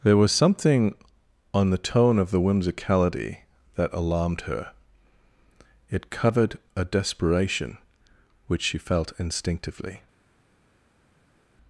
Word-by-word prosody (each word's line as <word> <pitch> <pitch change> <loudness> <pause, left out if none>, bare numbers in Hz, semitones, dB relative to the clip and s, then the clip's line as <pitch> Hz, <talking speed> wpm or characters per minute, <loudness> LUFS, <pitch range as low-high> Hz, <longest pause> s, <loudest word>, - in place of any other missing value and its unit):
There 105 -1 +7
was 105 0 +6
something 150 - +4 0.6
on 100 -1 +3
the 95 - +2
tone 120 +4 +4
of 95 -2 +1
the 95 - +2
whimsicality 95 -1 0 0.3
that - - -2
alarmed 85 0 -2
her. - - -7 1.2
It - - -5
covered 115 -1 +1 0.2
a 95 - -1
desperation 90 -1 -1 0.7
which - - -2
she - - 0
felt 85 -3 -2
instinctively. 85 0 -6
95 Hz, 105 wpm, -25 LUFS, 90-105 Hz, 1.2 s, There